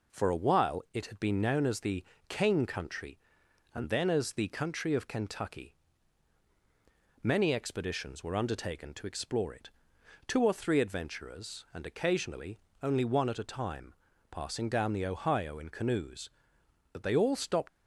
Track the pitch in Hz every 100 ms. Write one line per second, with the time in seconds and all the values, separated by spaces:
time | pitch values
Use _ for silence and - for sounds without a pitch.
0 | _ - 98 85 107 185 90 82 - 117
1 | - 107 107 101 110 143 139 107 107 92
2 | - - _ - 208 185 127 104 80 -
3 | 71 69 _ _ _ _ _ 120 117 113
4 | 180 160 127 - 104 - 160 - 165 139
5 | - 113 104 - 101 - 64 _ _ _
6 | _ _ _ _ _ _ _ _ _ _
7 | _ _ 110 175 185 123 - - 92 87
8 | 67 67 82 98 117 107 - 76 73 73
9 | 101 - - 120 87 62 - _ _ _
10 | - - - 262 233 190 - 151 110 95
11 | 78 - 64 65 110 - - 87 - -
12 | 170 180 - 67 80 110 _ _ 139 135
13 | 117 139 127 113 107 - 110 71 62 -
14 | _ _ _ - 71 - 113 117 107 104
15 | 92 90 160 131 80 76 80 - 117 117
16 | 69 62 - _ _ _ _ _ _ 101
17 | 95 127 240 277 - 175 - _